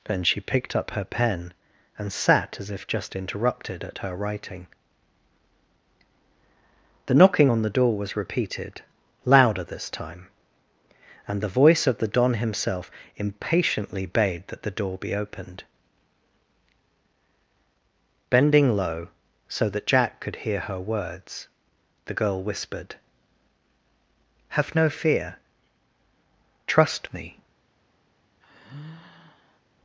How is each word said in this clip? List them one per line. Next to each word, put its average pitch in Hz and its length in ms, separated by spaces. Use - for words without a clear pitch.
Then 92 180
she - 180
picked - 340
up - 160
her 98 140
pen 90 480
and 104 140
sat - 480
as 101 100
if 101 180
just - 280
interrupted 101 680
at 92 160
her 92 160
writing. 101 520
The - 80
knocking 151 380
on 113 140
the 107 60
door 120 280
was 101 200
repeated, 95 640
louder 123 400
this - 240
time, 87 380
and 104 140
the 101 80
voice 139 380
of 127 120
the 110 80
Don 123 280
himself 104 560
impatiently 101 880
bade 92 440
that - 140
the 104 80
door 95 260
be 98 180
opened. 104 480
Bending 139 480
low 82 300
so - 220
that 104 180
Jack 127 320
could - 180
hear 101 240
her 95 180
words, 92 680
the - 80
girl 95 300
whispered: 95 540
"Have - 260
no 160 140
fear. 95 500
Trust - 460
me." 85 260